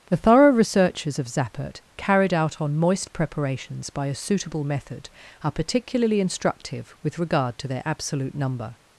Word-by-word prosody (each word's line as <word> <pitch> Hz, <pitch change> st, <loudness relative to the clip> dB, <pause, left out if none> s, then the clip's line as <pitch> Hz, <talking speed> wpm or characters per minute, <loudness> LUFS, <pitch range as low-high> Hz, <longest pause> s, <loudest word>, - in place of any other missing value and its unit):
The 180 Hz, -3 st, +1 dB
thorough 250 Hz, -, +9 dB
researches 185 Hz, -, +2 dB
of 140 Hz, -, -4 dB
Zappert, 135 Hz, +2 st, -5 dB, 0.2 s
carried 195 Hz, -2 st, +3 dB
out 160 Hz, -3 st, 0 dB
on 150 Hz, -2 st, -2 dB
moist 175 Hz, +4 st, +1 dB
preparations 135 Hz, -, -5 dB
by 140 Hz, -1 st, -5 dB
a 140 Hz, -, -4 dB
suitable 165 Hz, -2 st, -3 dB
method, 140 Hz, -4 st, -7 dB, 0.3 s
are 150 Hz, -, -2 dB
particularly 230 Hz, -, 0 dB
instructive 180 Hz, -, -3 dB
with 155 Hz, +2 st, -5 dB
regard 155 Hz, -9 st, -1 dB
to -, -, -7 dB
their 130 Hz, -2 st, -6 dB
absolute 150 Hz, -3 st, -4 dB
number. 125 Hz, -5 st, -5 dB
155 Hz, 155 wpm, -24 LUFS, 135-190 Hz, 0.3 s, thorough